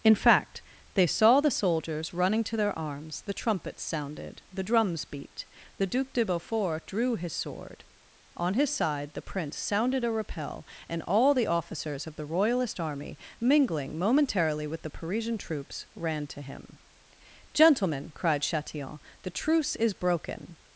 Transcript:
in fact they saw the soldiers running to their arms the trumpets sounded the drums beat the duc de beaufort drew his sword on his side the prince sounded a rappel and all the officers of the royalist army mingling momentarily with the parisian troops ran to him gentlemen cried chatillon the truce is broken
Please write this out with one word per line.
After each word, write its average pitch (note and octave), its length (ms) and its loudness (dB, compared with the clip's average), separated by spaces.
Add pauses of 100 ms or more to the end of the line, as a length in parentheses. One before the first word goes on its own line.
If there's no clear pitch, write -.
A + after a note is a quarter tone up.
in A3 120 10
fact - 460 2 (320)
they F#3 140 6
saw A#3+ 340 6
the C#4 100 4
soldiers D#3+ 600 -2
running F#3+ 320 2
to - 120 -4
their G#3 200 0
arms D3+ 440 -6
the G3+ 140 -6
trumpets - 480 -4
sounded D3+ 580 -6 (120)
the F#3 100 -4
drums G3+ 400 2
beat - 420 -10 (320)
the G3 100 0
duc C4 260 -2
de A#3 120 2
beaufort F3+ 640 -2
drew A#3+ 280 0
his E3+ 180 -4
sword - 500 -8 (540)
on F3 160 0
his C4+ 160 2
side D3+ 440 -2
the D#3 80 -8
prince D#3 360 -4
sounded A#3+ 480 -2
a A#3 60 0
rappel G#3+ 540 -4 (220)
and E3+ 180 -4
all B3 280 4
the B3+ 140 2
officers D#3 600 -4
of D3+ 80 -12
the D3+ 100 -8
royalist A3 540 0
army C#3+ 380 -4 (240)
mingling F#3 580 4
momentarily F3 680 2
with D#3 160 -6
the - 140 -8
parisian A3 400 -2
troops - 480 -6 (100)
ran D#3 320 -4
to - 140 -10
him - 380 -12 (720)
gentlemen E3+ 640 4
cried D3 280 0
chatillon D3 560 -4 (240)
the F3+ 80 -6
truce - 440 0
is A3 220 0
broken - 600 -2 (180)